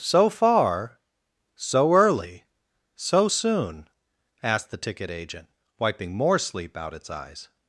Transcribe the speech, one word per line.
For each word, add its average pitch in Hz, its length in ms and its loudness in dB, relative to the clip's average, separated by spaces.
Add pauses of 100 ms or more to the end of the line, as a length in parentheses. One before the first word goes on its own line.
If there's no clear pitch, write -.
"So 202 280 4
far? 120 680 0 (560)
So 151 380 2
early? 156 520 2 (500)
So 202 340 2
soon?" 131 640 -2 (520)
asked 110 300 -2
the - 60 -10
ticket 98 320 -8
agent 85 400 -12 (280)
wiping 101 360 -4
more 156 240 0
sleep 85 400 -8
out 80 160 -8
its - 160 -16
eyes. 73 400 -14 (200)